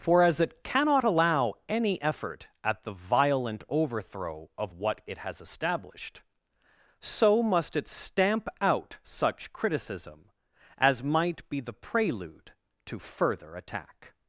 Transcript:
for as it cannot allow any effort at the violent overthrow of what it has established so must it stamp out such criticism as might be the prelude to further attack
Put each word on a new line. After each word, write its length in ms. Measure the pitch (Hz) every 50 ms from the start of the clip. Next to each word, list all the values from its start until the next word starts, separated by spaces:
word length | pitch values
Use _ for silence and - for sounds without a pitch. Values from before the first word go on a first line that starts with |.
for 220 | - 170 170 175 175
as 180 | 175 156 135
it 220 | 170 - - _ _
cannot 400 | - - 262 294 302 285 269 233
allow 500 | 233 175 160 165 170 165 143 127 110 - _ _ -
any 320 | 208 233 233 208 190 -
effort 460 | - 151 147 - - 92 73 - - - _ _ -
at 220 | 107 110 _ _
the 60 | 110
violent 720 | 101 90 90 92 120 127 139 143 143 131 123 113 107 104 - -
overthrow 800 | 135 156 160 135 117 110 98 _ - 98 92 82 78 78 80 - _
of 160 | - 107 92
what 300 | 87 87 101 107 104 - _
it 120 | - 95
has 240 | - - 95 87 -
established 800 | 87 - - - 156 170 180 147 92 80 - - - - _ - _ _ _ _ _ _ _ _ _ _ _ _ _ _ _ _
so 420 | - - - - 226 208 208 233 233
must 320 | 220 196 170 156 - -
it 100 | 151 -
stamp 600 | - - - - - _ - 185 196 214 226 220 - - _
out 360 | 196 220 139 101 - _ - - _
such 480 | - - - - 117 - - - -
criticism 760 | - - - 208 165 135 - - 104 87 - - 76 78 85 _ _ _ _ _ _ _ _ - -
as 260 | - 131 139 135 107 123
might 400 | 143 156 160 170 175 170 - - _
be 100 | 143 139
the 140 | 123 120 107
prelude 800 | _ - - - 226 220 190 127 98 90 78 80 76 _ - _ _ _ _ _ _ _
to 120 | - -
further 600 | 98 - - - - - 135 104 82 82 76 82
attack 560 | 90 - - - 98 73 - _ _ - - _ _ _